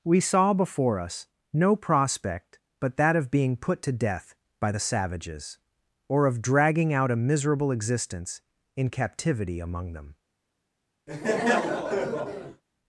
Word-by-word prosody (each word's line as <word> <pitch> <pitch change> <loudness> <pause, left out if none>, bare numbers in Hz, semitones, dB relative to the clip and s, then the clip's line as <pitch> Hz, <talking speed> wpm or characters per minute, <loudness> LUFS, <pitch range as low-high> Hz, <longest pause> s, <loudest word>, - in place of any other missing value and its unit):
We 175 +2 +5
saw 190 +3 +4
before 140 - +1
us 85 -3 -8 0.3
no 185 +7 +5
prospect 140 - -1 0.2
but 135 -1 -3
that 155 +2 +5
of 155 -7 0
being 135 -1 +2
put 180 +9 -3
to 140 - -1
death 120 - -3 0.2
by 105 -1 -1
the 105 0 -3
savages, 85 -7 -4 0.5
or 140 +1 +3
of 120 -3 -1
dragging 150 +4 +4
out 135 -2 +2
a - - +1
miserable 145 +3 +1
existence 110 -7 -4 0.3
in 130 -2 -1
captivity 110 - -3
among 85 0 -8
them. 75 -2 -16
130 Hz, 125 wpm, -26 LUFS, 105-155 Hz, 0.5 s, We